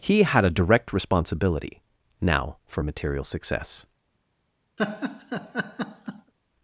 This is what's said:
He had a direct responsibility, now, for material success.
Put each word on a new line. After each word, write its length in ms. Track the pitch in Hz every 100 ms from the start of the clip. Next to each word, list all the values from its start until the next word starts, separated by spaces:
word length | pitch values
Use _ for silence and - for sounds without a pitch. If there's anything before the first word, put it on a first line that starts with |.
He 220 | - 208
had 200 | 185 127
a 60 | 98
direct 420 | 82 85 117 -
responsibility, 880 | 98 - 92 - 80 98 78 - - _ _ _ _
now, 380 | 90 73 71 - _
for 180 | -
material 400 | 73 - 76 69
success. 640 | 69 - - - - - - _ _ _ _ _ _ _ _ - 208 - 277 - - 226 - - - - - - - - _ _ _ _